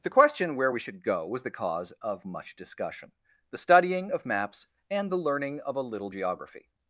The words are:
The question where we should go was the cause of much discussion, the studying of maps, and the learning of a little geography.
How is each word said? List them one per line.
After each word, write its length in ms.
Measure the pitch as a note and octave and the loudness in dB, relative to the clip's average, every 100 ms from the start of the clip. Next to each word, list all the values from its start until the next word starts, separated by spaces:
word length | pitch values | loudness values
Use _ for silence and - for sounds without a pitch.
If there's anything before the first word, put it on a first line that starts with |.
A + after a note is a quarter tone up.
The 60 | F3 | 6
question 480 | C4 D4 - F3 C3+ | 6 6 4 -2 2
where 160 | C3 | 0
we 80 | A#2+ | 0
should 240 | - G2 | -6 -4
go 240 | G#2+ F#2 D#2+ | 0 0 0
was 160 | B2+ | -6
the 80 | B2 | -6
cause 400 | - G2 E2 F2 - | -4 -2 -2 -4 -8
of 220 | A2+ F#2+ | -6 -6
much 300 | F#2+ E2+ - | -8 -10 -10
discussion, 560 | - F2+ - F2+ - - _ _ _ _ | -14 -14 -6 -6 -8 -18 _ _ _ _
the 80 | - | -8
studying 540 | - F3+ F3+ F#3 G3 | 8 8 8 -4 -2
of 120 | - | -4
maps, 440 | B2 G2+ G2+ - - _ _ | 0 0 0 -6 -12 _ _
and 220 | G3+ G3+ | -4 -2
the 60 | F#3 | -2
learning 420 | D#3 C#3+ C#3 C#3+ C#3+ | 0 -2 -4 -6 -6
of 80 | |
a 60 | C3+ | -4
little 300 | B2+ G#2 G2+ | -4 -6 -6
geography. 600 | F#2+ F#2 F2+ - - _ _ | -2 -2 -2 -8 -18 _ _